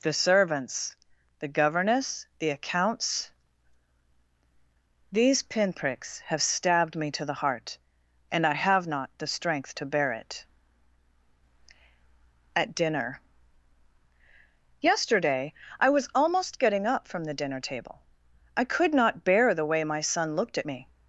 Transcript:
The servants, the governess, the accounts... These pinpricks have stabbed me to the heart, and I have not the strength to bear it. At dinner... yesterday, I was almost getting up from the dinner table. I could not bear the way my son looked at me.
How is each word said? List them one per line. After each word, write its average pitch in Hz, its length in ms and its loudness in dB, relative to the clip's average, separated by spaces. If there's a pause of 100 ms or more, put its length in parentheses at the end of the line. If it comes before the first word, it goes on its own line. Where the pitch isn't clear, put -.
The 156 100 0
servants, 165 800 2 (420)
the 151 100 -8
governess, 175 760 0 (140)
the 160 120 -2
accounts... - 840 -4 (1800)
These 247 320 4
pinpricks - 800 -4
have 151 200 -4
stabbed 170 540 2
me 151 160 -4
to 147 140 -6
the 143 180 -4
heart, 131 360 -4 (520)
and 165 160 0
I 151 60 2
have 180 340 2
not 143 320 -6
the 156 80 -6
strength - 480 -4
to 143 180 -8
bear 143 200 0
it. - 320 -12 (2000)
At 170 200 0
dinner... 147 460 -2 (1600)
yesterday, 165 760 2 (280)
I 269 80 6
was 285 260 2
almost 339 460 0
getting 202 260 2
up 247 220 -2
from 170 160 -6
the 151 140 -6
dinner 139 200 -4
table. - 420 -12 (540)
I - 80 2
could 311 320 2
not 226 300 2
bear 208 280 4
the 160 120 0
way 160 180 0
my 151 160 -4
son 156 380 -2
looked 220 200 -4
at 151 120 -4
me. 127 240 -10 (200)